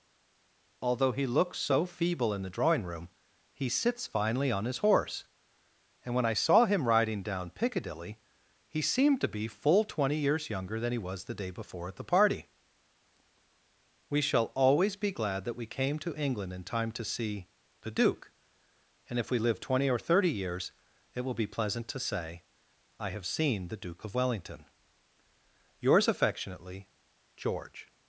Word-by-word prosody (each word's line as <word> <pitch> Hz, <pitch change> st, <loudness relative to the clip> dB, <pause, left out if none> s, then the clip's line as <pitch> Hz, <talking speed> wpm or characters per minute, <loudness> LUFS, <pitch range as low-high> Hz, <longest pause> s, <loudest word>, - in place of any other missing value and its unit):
Although 125 Hz, +1 st, +2 dB
he 135 Hz, +1 st, -1 dB
looks 165 Hz, +9 st, +1 dB
so 140 Hz, +4 st, +2 dB
feeble 170 Hz, -, 0 dB
in 100 Hz, -1 st, -4 dB
the 95 Hz, -, -7 dB
drawing 155 Hz, -, +2 dB
room, 85 Hz, -1 st, -8 dB, 0.4 s
he 130 Hz, -, -3 dB
sits 240 Hz, -, +1 dB
finely 115 Hz, +6 st, 0 dB
on 100 Hz, -1 st, -1 dB
his 125 Hz, +1 st, -2 dB
horse; 210 Hz, 0 st, +3 dB, 0.8 s
and 120 Hz, -1 st, -3 dB
when 125 Hz, -1 st, +3 dB
I 115 Hz, -, +2 dB
saw 170 Hz, -, +6 dB
him 190 Hz, -, +1 dB
riding 110 Hz, -3 st, +3 dB
down 90 Hz, -4 st, -5 dB
Piccadilly, 110 Hz, -, -4 dB, 0.5 s
he 155 Hz, -, -3 dB
seemed 270 Hz, -, +4 dB
to -, -, +1 dB
be 105 Hz, +1 st, -4 dB
full 155 Hz, -, +3 dB
twenty 145 Hz, -6 st, 0 dB
years 150 Hz, +1 st, 0 dB
younger 95 Hz, +4 st, -4 dB
than 120 Hz, 0 st, -1 dB
he 120 Hz, -, -1 dB
was 95 Hz, -2 st, -7 dB
the -, -, -7 dB
day 95 Hz, -2 st, -5 dB
before 90 Hz, -1 st, -9 dB
at 95 Hz, -, -10 dB
the -, -, -9 dB
party. 200 Hz, +4 st, +4 dB, 1.6 s
We 145 Hz, +1 st, +2 dB
shall 140 Hz, -6 st, +2 dB
always 145 Hz, +10 st, +4 dB
be 205 Hz, -1 st, -1 dB
glad 100 Hz, -, -2 dB
that 120 Hz, -, -3 dB
we 120 Hz, -, -6 dB
came 135 Hz, +6 st, -1 dB
to 170 Hz, -1 st, -5 dB
England 125 Hz, -11 st, -2 dB
in 90 Hz, -1 st, -9 dB
time 115 Hz, -1 st, -2 dB
to 115 Hz, 0 st, -6 dB
see 105 Hz, -5 st, -3 dB, 0.4 s
"the -, -, -6 dB
duke," -, -, +1 dB, 0.8 s
and 120 Hz, -, -4 dB
if 120 Hz, -, -2 dB
we 125 Hz, -, +2 dB
live 115 Hz, -3 st, +1 dB
twenty 130 Hz, +1 st, +1 dB
or 125 Hz, -2 st, +2 dB
thirty 175 Hz, -, +4 dB
years, 90 Hz, -6 st, -4 dB, 0.4 s
it 125 Hz, -, -4 dB
will 125 Hz, -1 st, -3 dB
be 110 Hz, -2 st, -1 dB
pleasant 115 Hz, +2 st, -3 dB
to 135 Hz, -, -5 dB
say 85 Hz, -7 st, -4 dB, 0.6 s
"I -, -, -4 dB
have 105 Hz, -4 st, -8 dB
seen 110 Hz, -, 0 dB
the 110 Hz, -, -6 dB
Duke 90 Hz, -2 st, -11 dB
of 105 Hz, -2 st, -8 dB
Wellington." 125 Hz, -6 st, -2 dB, 1.1 s
Yours -, -, +6 dB
affectionately, 95 Hz, +1 st, -2 dB, 0.5 s
GEORGE. -, -, -6 dB
120 Hz, 170 wpm, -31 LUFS, 100-150 Hz, 1.6 s, saw